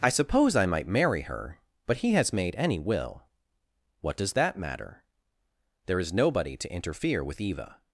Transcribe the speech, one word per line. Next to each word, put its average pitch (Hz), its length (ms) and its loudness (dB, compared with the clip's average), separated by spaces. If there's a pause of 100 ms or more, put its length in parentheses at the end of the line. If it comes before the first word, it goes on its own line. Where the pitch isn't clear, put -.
"I 127 80 6
suppose 233 460 4
I 101 100 6
might 82 220 0
marry 110 340 2
her. 67 380 -10 (260)
But 120 120 2
he 240 160 2
has 160 180 4
made 90 240 0
any 131 240 0
will." 76 440 -2 (760)
"What 76 180 -2
does 98 180 -2
that 156 220 0
matter? 67 480 -10 (800)
There 92 140 2
is 85 120 -2
nobody 98 440 2
to - 160 -10
interfere 87 520 -4
with 71 160 -8
Eva." 98 400 -6 (140)